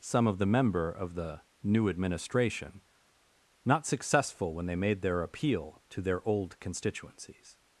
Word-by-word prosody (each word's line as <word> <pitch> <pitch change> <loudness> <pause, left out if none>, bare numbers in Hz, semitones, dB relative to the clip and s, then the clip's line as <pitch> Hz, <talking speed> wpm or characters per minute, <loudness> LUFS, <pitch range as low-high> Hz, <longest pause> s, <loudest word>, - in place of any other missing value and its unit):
Some 120 -3 +3
of 105 -4 +2
the 100 - +3
member 100 -8 +3
of 90 -1 -7
the 85 -3 -7 0.2
new 105 +1 +4
Administration 95 +6 -1 0.8
not - - +4
successful 80 - +1
when 85 +1 -5
they 90 0 -3
made 100 +1 +1
their 90 -2 +1
appeal 85 - -2
to - - -6
their 95 0 -1
old 100 -4 -1
constituencies. - - -8
95 Hz, 145 wpm, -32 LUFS, 85-105 Hz, 0.8 s, new